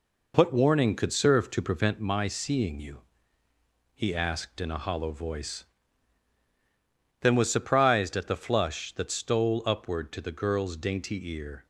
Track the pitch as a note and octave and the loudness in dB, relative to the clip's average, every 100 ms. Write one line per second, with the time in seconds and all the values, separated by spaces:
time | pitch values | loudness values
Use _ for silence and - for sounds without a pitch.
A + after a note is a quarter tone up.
0 | _ _ _ - E3+ B2 C#3 D#3 A#2+ - | _ _ _ 4 4 4 4 4 2 2
1 | - - C#3+ C3+ - - E2+ F2 G#2+ G#2 | -2 2 4 4 2 -4 -2 0 0 0
2 | G2+ G2+ G2+ - - C#3 F#2+ D2 C#2+ C#2+ | -2 -2 -2 -4 -4 -2 -2 -4 -12 -14
3 | _ _ _ _ _ _ _ _ _ _ | _ _ _ _ _ _ _ _ _ _
4 | G#2+ E2+ E2+ E2 - - E2+ D#2+ G2 E2 | -2 0 -2 -4 -8 -8 -6 -4 -4 -4
5 | D#2+ D2+ E2 D#2 C#2+ - - _ _ _ | -4 -6 -6 -6 -8 -12 -16 _ _ _
6 | _ _ _ _ _ _ _ _ _ _ | _ _ _ _ _ _ _ _ _ _
7 | _ _ B2+ B2 A2 A#2 - C3+ C3+ A#2 | _ _ 4 4 4 0 2 4 6 4
8 | F#2 G2 - F#2 - A#2 E2 - - - | 0 -4 -4 -6 0 2 2 -4 -10 -8
9 | F2+ - - A2+ A2+ A2+ A2+ G#2+ - E2+ | -6 -6 0 2 2 0 0 -2 -2 -6
10 | D#2 - E2+ D#2+ G#2 G2+ F#2+ E2 F#2+ F#2+ | -4 -8 -10 -4 -2 0 -2 -4 -4 -4
11 | - G2+ F2+ D#2+ D2 C#2+ | -4 -8 -6 -8 -10 -12